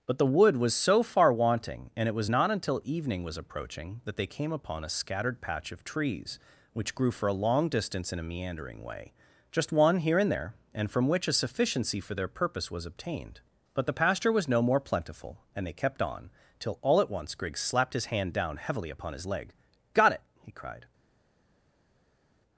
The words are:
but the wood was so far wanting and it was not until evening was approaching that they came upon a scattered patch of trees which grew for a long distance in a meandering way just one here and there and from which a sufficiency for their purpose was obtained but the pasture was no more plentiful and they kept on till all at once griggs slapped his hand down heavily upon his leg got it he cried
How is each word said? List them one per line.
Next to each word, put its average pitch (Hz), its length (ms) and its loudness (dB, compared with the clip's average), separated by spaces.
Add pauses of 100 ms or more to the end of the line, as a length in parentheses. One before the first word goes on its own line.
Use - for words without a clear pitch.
but 127 120 -2
the 147 80 6
wood 156 320 6
was 120 160 2
so 214 300 4
far 170 280 6
wanting 113 640 0
and 113 120 0
it 107 80 0
was 110 160 0
not 147 220 4
until 165 320 -2
evening 123 400 -4
was 80 140 -6
approaching 78 680 -10
that 107 100 -6
they 101 100 0
came 151 260 -6
upon 82 320 -6
a 78 60 -8
scattered 110 520 -4
patch - 300 -6
of - 120 -14
trees - 560 -6 (340)
which 110 220 -4
grew 127 160 2
for 104 160 -2
a 101 60 2
long 120 340 2
distance 101 460 -4
in 87 60 -4
a 82 40 -6
meandering 82 580 -8
way 55 300 -12 (400)
just 160 220 -2
one 160 240 6
here 160 200 2
and 196 140 4
there 90 260 -2 (200)
and 107 160 -2
from 127 180 2
which 180 180 0
a 151 60 0
sufficiency 131 680 -2
for - 140 -8
their 92 140 -2
purpose - 420 -4
was 85 140 -6
obtained 82 560 -10 (320)
but 135 140 0
the 143 60 0
pasture 185 380 2
was 208 160 0
no 120 140 4
more 123 200 4
plentiful - 600 -4 (120)
and 98 100 -4
they 85 80 -6
kept - 300 -2
on 60 260 -6 (300)
till - 220 -6
all 147 180 6
at 202 120 2
once 85 240 -6
griggs 82 260 -6
slapped 127 320 0
his 120 140 -2
hand 98 260 0
down 85 240 -2
heavily 101 340 -4
upon 76 220 -8
his 78 140 -10
leg 87 280 -6 (380)
got 220 180 6
it - 120 -6 (180)
he - 100 -18
cried 57 360 -14 (1700)